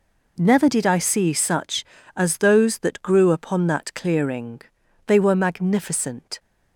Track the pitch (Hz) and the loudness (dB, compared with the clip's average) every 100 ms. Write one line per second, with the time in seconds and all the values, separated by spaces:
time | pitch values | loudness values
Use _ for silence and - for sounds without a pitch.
0 | _ _ _ - 175 262 294 233 208 180 | _ _ _ -2 2 4 4 2 0 0
1 | - 214 175 147 - 165 - - - - | 0 0 0 -2 -2 -4 -4 -12 -12 -20
2 | - - 180 - 202 214 226 - - - | -16 -4 -2 0 2 4 2 -2 -6 -6
3 | - 190 185 160 - 185 175 151 - - | 0 2 4 0 -2 -2 0 -2 -6 -8
4 | 180 160 139 127 117 120 - _ _ _ | -2 -2 -2 -6 -10 -16 -20 _ _ _
5 | - 208 196 185 185 175 185 202 - 160 | 0 2 4 2 0 -2 -2 -2 -4 -8
6 | 135 120 _ - _ _ _ | -6 -10 _ -20 _ _ _